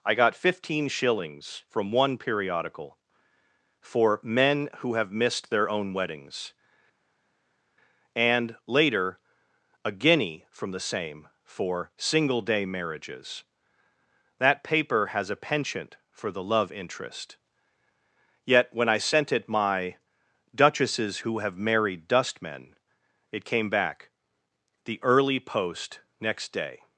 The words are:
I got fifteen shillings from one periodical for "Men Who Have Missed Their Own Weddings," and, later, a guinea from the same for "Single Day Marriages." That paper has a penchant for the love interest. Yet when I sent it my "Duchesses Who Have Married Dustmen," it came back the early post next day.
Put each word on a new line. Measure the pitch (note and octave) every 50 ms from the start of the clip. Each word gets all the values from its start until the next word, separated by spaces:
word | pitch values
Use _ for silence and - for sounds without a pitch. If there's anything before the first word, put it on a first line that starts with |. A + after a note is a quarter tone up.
| _
I | G#2+ A2
got | A#2 A#2+ A2+ G2+
fifteen | - - F#3 F3+ - - - D#3+ D3+ D3
shillings | C3+ - - C3 B2 A#2 G2+ E2+ D#2 D2 C#2+ C#2+ - - - _ _
from | - A2 G2+ G2
one | A2 B2 C3+ C#3 C3
periodical | A#2 - C3 A2+ G#2 G2 F#2 F2 E2+ D#2+ D#2+ - - D2+ C#2+ - _ _ _ _ _ _ _ _ _ _ _ _ _ _ _ _ _
for | _ - - B2 A2+ G#2+ G#2 - -
"Men | A#2 A2 B2+ C3+ C#3 C#3+ D3 C#3+ - - -
Who | - B2 A2+
Have | A2+ A2 F#2
Missed | G2 A2 A#2+ A#2+ - - - _
Their | A#2 G#2 G#2+ F#2+
Own | G#2+ G#2+ G2+ G2 F#2
Weddings," | F#2 F#2 E2 D#2+ C#2+ C#2 D2 - - - - _ _ _ _ _ _ _ _ _ _ _ _ _ _ _ _ _ _ _ _ _ _ _ _ _ _ _ _ _ _ _ _ _
and, | A#2 A#2 A#2+ A#2+ B2 A#2+ A2 A2 - _
later, | - A#2 C#3+ D#3+ D3 A2 G2 F#2 F#2 F#2 _ _ _ _ _ _ _ _ _ _ _ _ _ _
a | G#2+
guinea | G#2 F#2+ C3 D#3 E3+ D3+ A2 F2 D#2+ - _ _
from | _ - - G2
the | F#2 F#2
same | - - - G2 E2+ D#2 D2 D2 D2+ - _ _
for | _ _ - - G#2 F2+ F2+ F2 F2 - _
"Single | - - - D3+ D#3 D#3 C3+ B2+ A#2
Day | G2+ G#2 A2 G#2 G2
Marriages." | F#2 F#2 F#2 F2 E2 D#2 D2+ - - C2 B1+ - - - - - _ _ _ _ _ _ _ _ _ _ _ _ _ _ _ _ _ _ _
That | C3 C3+ C#3 -
paper | - - D#3 D#3 D3 _ B2+ A2 G#2
has | G2 - G#2 G2 F#2+
a | G2+
penchant | - - - D3 D3+ C3+ - - F#2+ D2 - - _ _ _
for | _ - - G#2+
the | F2+ G2
love | F2+ G2 A2+ A2 G2+ F2+
interest. | D#2 G2+ F2+ E2+ - - - A#1+ - - - - - _ _ _ _ _ _ _ _ _ _ _ _ _ _ _ _ _ _ _ _ _ _
Yet | - B2+ B2 B2 -
when | - A2+ A#2+
I | A2+ A2
sent | G#2+ - - - D#3 D3 -
it | C3+ A#2 G#2
my | - A2 G#2+ G#2 G2 G2 F#2 F2+ F2+ - _ _ _ _ _ _ _ _ _ _ _ -
"Duchesses | A2+ C#3 D3+ - - C3+ A#2 - - A2+ G#2 F#2
Who | - - A#2 A2+
Have | G#2+ G#2 G#2 F2+
Married | F2+ G#2+ A2+ A2+ A2 G#2+ G2+ F2+ E2+ D#2+
Dustmen," | - B2 B2+ B2+ - - - F#2 D#2+ C#2+ C2 C2 D#2 _ _ _ _ _ _ _ _ _ _ _ _
it | - G#2+ -
came | - B2+ A#2 A2 G#2
back | G#2 G#2 F#2 D#2+ D2 _ - _ _ _ _ _ _ _ _ _ _ _ _ _ _ _ _
the | - A2+ -
early | - C3 B2 C#3 C#3 C#3 C3+ C3
post | - - - A2+ F#2 F2 E2 - - - - - _ _ _ _
next | A2 A2 G#2 - - -
day. | - G2+ D#2 C#2 B1+ - _ _ _